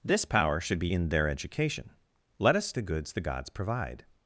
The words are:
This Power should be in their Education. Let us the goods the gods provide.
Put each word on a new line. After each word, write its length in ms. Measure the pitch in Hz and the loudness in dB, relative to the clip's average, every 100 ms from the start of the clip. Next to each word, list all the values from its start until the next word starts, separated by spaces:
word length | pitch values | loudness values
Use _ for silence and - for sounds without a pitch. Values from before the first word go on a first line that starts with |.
This 220 | - 208 | 2 0
Power 340 | - 110 80 78 | 2 2 4 2
should 200 | - 90 | 0 0
be 80 | 87 | 2
in 220 | 90 82 | 2 2
their 200 | 80 76 | 2 2
Education. 640 | 71 - - 151 - - - _ _ _ _ | 0 -6 -2 -2 -2 -12 -20 _ _ _ _
Let 160 | 107 | 4
us 180 | 196 - | 4 0
the 100 | 131 | -6
goods 300 | 95 80 76 | -2 -4 -4
the 80 | - | -6
gods 280 | 78 65 67 | -4 -6 -8
provide. 580 | - 95 120 65 60 - _ | -6 -4 -4 -6 -10 -16 _